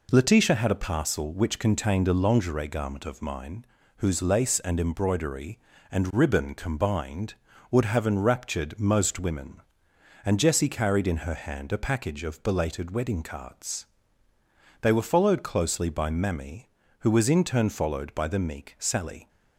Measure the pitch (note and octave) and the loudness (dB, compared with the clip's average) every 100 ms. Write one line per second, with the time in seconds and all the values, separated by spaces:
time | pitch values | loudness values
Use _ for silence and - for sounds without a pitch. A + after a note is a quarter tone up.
0 | - B2+ B2+ A3 - B2+ A2 G2+ - D#2+ | 6 4 8 6 6 2 2 -2 -2 -4
1 | D#2 - D2+ F2+ A2 - A2 G#2+ G#2+ F#2+ | -2 -4 -6 -2 -2 2 2 2 2 2
2 | F#2 F2+ G2 A#2+ F2 D2+ D2+ D2+ C#2 C2+ | 2 2 4 2 0 -4 -6 -6 -6 -8
3 | D2+ C#2 D2+ C2+ C2+ G2+ - _ _ _ | -12 -8 -8 -8 -10 -14 -16 _ _ _
4 | G2+ F2+ F#2 G#2 C3 - - E2+ E2+ E2 | 0 0 2 2 2 -2 0 0 0 0
5 | F#2+ F2+ D#2 C2+ D#2 A2 _ - _ F#2+ | 0 0 -2 -6 -12 -14 _ -20 _ -2
6 | F#2 G2+ D3+ F#2+ C#2 C#2 F2+ D#2 G2+ F#2+ | 0 2 2 2 0 -8 -6 -2 0 0
7 | C2+ D2+ G#2+ - _ - _ B2+ G#2+ A#2+ | -4 -8 -10 -12 _ -20 _ 2 4 0
8 | G#2+ G2+ G#2 B2 - F2+ D2+ F#2+ G2+ G#2 | 2 2 2 0 -2 -4 -4 -2 2 2
9 | F#2 - F2 D2+ C2+ - _ _ _ _ | 2 -2 -4 -4 -10 -18 _ _ _ _
10 | _ - G2+ G#2 D#3 D3+ D3 - G#2+ G2+ | _ -8 0 4 4 2 -2 0 2 2
11 | F#2 D#2+ E2 D#2 - C#2 C#2+ G#2 - C3+ | 2 -2 -2 -6 -8 -10 -6 -6 -4 -4
12 | F2+ D2 E2 D2+ G#2+ F#2 E2 - F2 G#2+ | -6 -6 -8 -4 -2 0 -2 -4 -6 -6
13 | B2+ F#2 D#2+ D2+ B1+ - - - - _ | -4 -6 -6 -12 -14 -16 -12 -12 -12 _
14 | _ _ _ _ _ _ _ _ A2+ A2+ | _ _ _ _ _ _ _ _ 2 2
15 | - E3+ G3+ F3+ - G2 E2 - E2+ D#2 | 4 4 4 2 0 0 0 0 -2 -2
16 | D2+ D#2+ G2+ D#2+ C2+ F#2 _ _ _ _ | -2 0 -2 -4 -8 -16 _ _ _ _
17 | A#2 A2+ A2 E3+ F3 B2+ G#2+ - D#2+ C#2+ | 2 4 4 2 2 0 0 0 -4 -4
18 | D2 - D#2 G2 E2+ C#2+ - _ - G#2 | -6 -4 -2 -2 -4 -6 -16 _ -4 -4
19 | E2 - - _ _ | -6 -12 -20 _ _